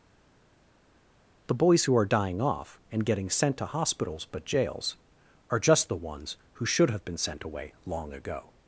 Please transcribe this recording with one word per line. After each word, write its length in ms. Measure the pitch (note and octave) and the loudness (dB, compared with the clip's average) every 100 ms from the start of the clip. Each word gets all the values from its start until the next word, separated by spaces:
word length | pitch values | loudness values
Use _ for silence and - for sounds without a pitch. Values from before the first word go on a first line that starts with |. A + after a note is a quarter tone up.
| _ _ _ _ _ _ _ _ _ _ _ _ _ _ - | _ _ _ _ _ _ _ _ _ _ _ _ _ _ -4
The 80 | |
boys 300 | B2 E3+ E3+ | 4 6 6
who 100 | - | 6
are 120 | B2 G2+ | 4 6
dying 340 | A2 F#2+ F2+ | 2 2 0
off 400 | C3+ D2+ - - _ | -2 -2 -8 -20 _
and 140 | A2 | -2
getting 240 | A2 G2+ F#2+ | 0 0 -2
sent 300 | - D3 C3 | 0 0 0
to 80 | G2+ | -4
hospitals 600 | D3+ D#3+ - A2+ D#2 - | -2 -4 -4 -6 -6 -10
but 160 | - - | -10 -2
jails 500 | C3+ G2+ - - - _ _ _ _ _ | 0 0 -4 -10 -10 _ _ _ _ _
are 100 | F2 | 0
just 280 | D#3 D#3 - | 4 4 4
the 80 | F2+ | -6
ones 420 | D#2+ D2 D2 - _ | -6 -10 -12 -14 _
who 100 | - | -6
should 260 | A2+ - E3 | -2 2 2
have 140 | G#2 | 2
been 140 | - F2 | -6 -6
sent 260 | - D2 | -6 -6
away 300 | D#2+ D2+ C#2 _ | -10 -10 -12 _
long 300 | - E2 D#2 | -8 -6 -6
ago. 400 | C2+ - C#2+ - _ | -10 -8 -10 -12 _